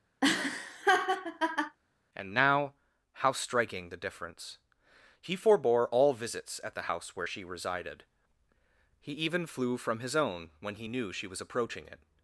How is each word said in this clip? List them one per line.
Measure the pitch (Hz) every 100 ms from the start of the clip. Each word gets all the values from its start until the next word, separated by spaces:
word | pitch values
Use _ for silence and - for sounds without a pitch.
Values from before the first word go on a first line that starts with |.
| _ _ 285 339 285 - - - 392 370 - 381 339 320 320 311 302 _ _ _ _
And | - 98
now, | 107 139 143 143 _ _ _ _
how | - 135
striking | - - 123 113 95 87
the | 90
difference! | 95 - 85 85 - - _ _ _ _ - _
he | - 185
forbore | 220 202 123 117 120
all | 120 143
visits | 117 117 87 - -
at | 107
the | 90 87
house | 85 - -
where | 87
she | 104
resided, | 90 87 92 90 80 76 - _ _ _ _ _ _ _ _ _
he | -
even | 147 160 175 165
flew | - 123 123
from | - 113
his | 127 151
own | 135 87 82 _
when | 101 104
he |
knew | 110 127 104
she | 85
was | 98 90
approaching | 98 127 117 - -
it! | - _ _